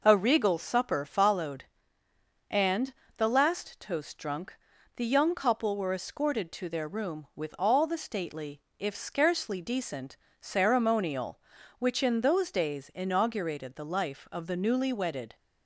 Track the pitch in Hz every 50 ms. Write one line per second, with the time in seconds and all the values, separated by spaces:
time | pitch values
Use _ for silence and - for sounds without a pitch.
0 | - 214 214 190 180 240 294 320 233 202 175 160 - - - 240 247 - 175 143
1 | 147 - - 202 196 208 208 185 165 147 139 131 - _ _ _ _ _ _ _
2 | _ _ _ _ _ _ _ _ _ _ - 202 196 185 185 208 254 269 - _
3 | _ _ _ - 226 220 233 269 285 311 349 - - - - _ - - 185 156
4 | 143 - - - - 151 143 151 190 - - _ _ _ _ _ _ _ _ -
5 | 240 226 262 277 302 330 349 - - 262 214 _ - 214 202 202 196 185 185 185
6 | - - - - 294 302 285 240 185 165 - - 185 170 170 160 156 151 180 214
7 | 214 185 156 156 147 _ _ - 156 151 - - 180 214 247 277 320 285 330 311
8 | - - - 202 175 - - 156 151 147 143 - _ _ _ _ - 208 196 -
9 | - - _ - 285 339 349 - - - 202 185 170 - 247 262 247 - - 135
10 | 131 139 - _ _ _ _ _ - - - 202 185 208 247 254 226 220 226 220
11 | 196 160 139 131 120 87 - _ _ _ - - - - _ _ 247 247 240 -
12 | 277 247 233 233 220 269 339 392 381 - - 196 165 151 147 143 131 - _ -
13 | 185 190 185 185 214 233 220 214 175 165 151 143 135 127 - - 151 151 175 196
14 | 185 143 139 - - - - 175 165 170 180 180 190 220 247 254 262 262 254 208
15 | 190 170 143 131 117 107 - _ _ _ _ _ _